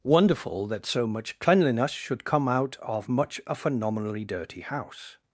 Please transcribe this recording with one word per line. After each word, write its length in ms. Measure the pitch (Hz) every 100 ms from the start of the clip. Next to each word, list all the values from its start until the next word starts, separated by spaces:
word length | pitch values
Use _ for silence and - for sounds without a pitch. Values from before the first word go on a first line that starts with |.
Wonderful 600 | 127 165 202 139 - 90 104
that 180 | 107 -
so 180 | 131
much 320 | 117 110 - -
cleanliness 540 | - 190 151 117 139
should 340 | - - 131
come 220 | - 151 131
out 280 | 127 135 -
of 260 | - 110 101
much 320 | 127 147 -
a 80 | -
phenomenally 720 | - 156 127 110 107 107 107
dirty 380 | 107 90 80 90
house. 560 | - 143 - - - - _